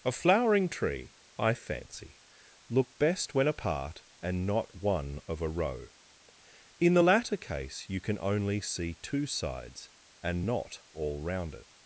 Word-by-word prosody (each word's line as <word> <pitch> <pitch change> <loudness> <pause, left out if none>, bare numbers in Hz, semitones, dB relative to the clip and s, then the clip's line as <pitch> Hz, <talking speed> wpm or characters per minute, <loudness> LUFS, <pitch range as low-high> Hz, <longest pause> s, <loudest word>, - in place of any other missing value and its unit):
A 125 - +2
flowering 195 - +5
tree, 70 - -4 0.2
I - - +4
fancy, - - -9 0.5
look 130 +1 +1
best 155 0 +2
when 135 +1 +5
apart 75 - -2 0.2
and 90 +1 -2
not 110 +2 0
one 75 -9 -2
of 80 0 -5
a 80 - -1
row. 85 +2 -4 0.9
In 175 +1 +6
the 175 - +9
latter 205 +5 +6
case 65 - -7
you 95 0 -3
can 105 +3 -2
only 100 +1 0
see 85 -2 -3
two 145 0 -3
sides 65 - -5 0.3
and 90 +2 -2
not 120 +2 -3
all 75 -1 -4
round 85 -1 -4
it. - - -18
100 Hz, 150 wpm, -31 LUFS, -, 0.9 s, the